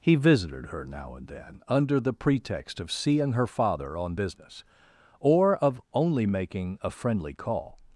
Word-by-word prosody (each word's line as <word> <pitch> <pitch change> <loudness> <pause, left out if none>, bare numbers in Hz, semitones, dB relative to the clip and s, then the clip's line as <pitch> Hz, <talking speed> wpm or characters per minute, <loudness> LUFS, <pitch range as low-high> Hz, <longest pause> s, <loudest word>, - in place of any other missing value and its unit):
He 165 - +6
visited 115 - +3
her - - -9
now 65 -1 -12
and 65 0 -16
then, - - -16
under 140 +2 +3
the 130 +1 -1
pretext 135 -3 -2
of - - -9
seeing 145 -2 +1
her 125 +1 +2
father 70 - -2
on 85 0 -5
business, 95 0 -7 0.6
or 185 +7 +5
of 140 -4 +1
only 150 -8 +2
making 95 -1 -3
a - - -3
friendly 100 - -3
call. - - -6
120 Hz, 165 wpm, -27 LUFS, 85-145 Hz, 0.6 s, He